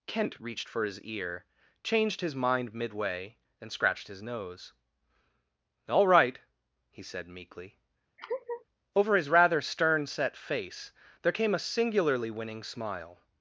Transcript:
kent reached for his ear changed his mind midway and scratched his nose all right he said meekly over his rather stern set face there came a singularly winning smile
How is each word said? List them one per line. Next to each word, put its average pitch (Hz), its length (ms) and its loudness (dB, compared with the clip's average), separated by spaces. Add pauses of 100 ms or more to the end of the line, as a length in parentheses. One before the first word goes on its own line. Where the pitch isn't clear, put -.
kent 202 320 -4
reached 113 280 -8
for 113 180 -2
his 98 160 -6
ear 90 440 -6 (380)
changed 220 380 0
his 156 140 -2
mind 127 380 2
midway 104 640 -4 (220)
and 110 120 -12
scratched - 360 2
his 98 160 -12
nose 104 500 -8 (1120)
all 180 200 4
right 160 320 6 (500)
he - 120 -18
said 90 260 -10
meekly 90 500 -14 (1160)
over 202 200 4
his 156 140 2
rather 165 320 6
stern 156 460 0
set - 300 -2
face - 540 -6 (320)
there 175 100 2
came 214 220 2
a 160 60 0
singularly 165 680 2
winning 110 320 -8
smile 92 580 -8 (200)